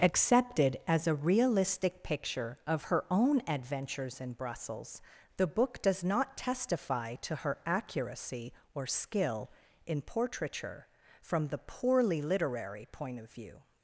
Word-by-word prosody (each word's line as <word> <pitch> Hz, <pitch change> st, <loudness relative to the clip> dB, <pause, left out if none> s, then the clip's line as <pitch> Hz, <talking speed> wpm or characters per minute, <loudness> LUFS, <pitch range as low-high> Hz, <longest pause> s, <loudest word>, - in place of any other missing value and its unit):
Accepted 180 Hz, -, +6 dB
as 165 Hz, 0 st, +3 dB
a 165 Hz, -, +4 dB
realistic 190 Hz, -, +3 dB
picture 130 Hz, -7 st, -3 dB
of 155 Hz, -1 st, -1 dB
her -, -, +2 dB
own 250 Hz, +8 st, +5 dB
adventures 135 Hz, -2 st, -4 dB
in 125 Hz, -1 st, -6 dB
Brussels, 120 Hz, 0 st, -7 dB, 0.4 s
the 185 Hz, -, +5 dB
book 240 Hz, -, +1 dB
does 190 Hz, -2 st, +3 dB
not 260 Hz, +9 st, +1 dB
testify 170 Hz, -, -2 dB
to 160 Hz, -, -4 dB
her 145 Hz, -2 st, -2 dB
accuracy 130 Hz, -, -3 dB, 0.2 s
or 140 Hz, -3 st, -4 dB
skill 145 Hz, -, -1 dB, 0.4 s
in 160 Hz, -3 st, -1 dB
portraiture, 235 Hz, -, -4 dB, 0.3 s
from 155 Hz, -3 st, -1 dB
the -, -, -4 dB
poorly 245 Hz, -11 st, +2 dB
literary 125 Hz, -, -2 dB
point 125 Hz, -5 st, -8 dB
of 110 Hz, 0 st, -16 dB
view. 115 Hz, -4 st, -14 dB
160 Hz, 130 wpm, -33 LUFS, 130-195 Hz, 0.4 s, Accepted